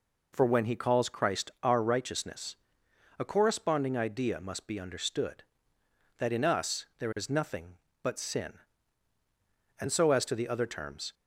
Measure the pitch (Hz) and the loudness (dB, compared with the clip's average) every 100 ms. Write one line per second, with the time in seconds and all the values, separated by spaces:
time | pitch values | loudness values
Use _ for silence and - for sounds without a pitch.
0 | _ _ _ - 127 120 110 117 123 123 | _ _ _ 2 4 4 2 0 4 4
1 | 120 - 107 95 - _ 123 120 110 123 | 2 0 0 0 -6 _ 2 4 4 0
2 | - - 87 - - - _ _ _ _ | 0 -6 -8 -10 -12 -14 _ _ _ _
3 | _ - 131 202 214 - - 151 135 127 | _ -8 0 4 4 2 0 0 0 0
4 | 113 110 123 80 95 92 - 104 90 87 | -2 0 -2 -2 -6 -8 -8 -8 -8 -6
5 | - - 104 - - _ _ _ _ _ | -4 -2 -4 -6 -20 _ _ _ _ _
6 | _ _ 120 117 156 113 - - - _ | _ _ -2 2 2 2 0 -6 -8 _
7 | 117 107 101 147 156 90 87 90 _ _ | -4 -4 -2 -2 -2 -8 -10 -20 _ _
8 | 127 - - 127 80 - _ _ _ _ | -4 -4 -4 -4 -4 -12 _ _ _ _
9 | _ _ _ _ _ _ _ _ 139 - | _ _ _ _ _ _ _ _ -4 2
10 | 160 131 - 113 120 120 120 - 71 71 | 4 4 2 -4 -2 -2 -2 -4 -10 -10
11 | - _ | -12 _